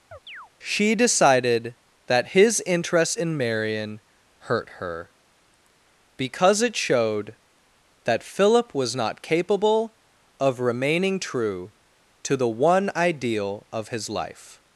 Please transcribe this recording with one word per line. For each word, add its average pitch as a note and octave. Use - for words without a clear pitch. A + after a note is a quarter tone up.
She G#3+
decided B2+
that B2
his G3+
interest E3+
in E3
Marion A2
hurt -
her, F2
because F#3
it A#3
showed A2
that A#2
Philip A3+
was B2+
not G#2+
capable G#3
of C3+
remaining D3+
true G#2
to C#3
the B2
one E3+
ideal A#2
of A2
his A2
life. -